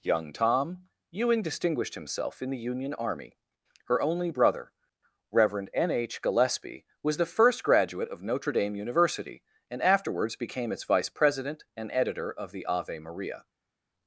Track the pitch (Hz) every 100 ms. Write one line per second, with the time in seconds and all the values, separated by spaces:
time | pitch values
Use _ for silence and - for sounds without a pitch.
0 | 90 82 78 73 113 127 147 180 - _
1 | _ 175 240 233 170 - 175 139 107 98
2 | 76 - 58 - 131 131 117 127 139 143
3 | 113 80 60 _ _ _ _ _ _ 120
4 | 147 175 175 135 113 73 64 _ _ _
5 | _ _ _ 113 107 101 98 127 175 127
6 | 117 - 110 101 127 - 62 62 _ _
7 | 151 151 165 - 240 233 - 117 92 90
8 | 92 90 101 135 - 120 104 104 110 139
9 | 170 - 76 60 _ _ _ 127 180 196
10 | 190 87 110 - 104 131 120 95 - 95
11 | - - 151 135 131 156 - - 110 127
12 | 113 87 82 - 98 98 - 90 85 82
13 | 80 87 90 53 _ _ _ _ _ _